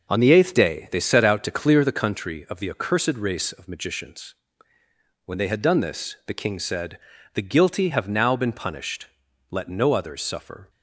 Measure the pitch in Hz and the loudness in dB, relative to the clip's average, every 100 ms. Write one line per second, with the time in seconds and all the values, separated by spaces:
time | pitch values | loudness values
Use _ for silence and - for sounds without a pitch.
0 | _ 101 123 175 180 - 90 78 - 90 | _ 4 8 8 6 4 2 0 -4 -4
1 | - 127 107 104 - - 151 151 135 - | 4 4 6 2 -2 -2 4 4 4 0
2 | 110 101 90 80 - 98 95 - - 175 | -4 -4 -8 -10 -10 -8 -8 -6 -2 -2
3 | - 127 101 90 - - 90 87 90 - | -2 -2 -4 -4 -6 -10 -14 -10 -8 -8
4 | 71 - - _ _ _ _ _ _ _ | -12 -18 -20 _ _ _ _ _ _ _
5 | _ _ - 92 98 107 139 175 85 - | _ _ -10 -4 -2 0 2 2 0 -6
6 | - - - 101 107 95 - 90 85 - | -12 -12 -10 -6 -6 -6 -6 -6 -6 -12
7 | - - - - 98 143 180 - 185 135 | -20 -20 -8 -6 2 4 4 2 0 -2
8 | 95 107 120 127 123 113 95 73 - - | -2 0 2 2 -2 -4 -8 -8 -10 -12
9 | - _ _ _ _ 95 90 92 135 113 | -14 _ _ _ _ -6 -6 0 2 2
10 | 87 - - 82 - - 98 _ | -2 -10 -8 -8 -10 -18 -20 _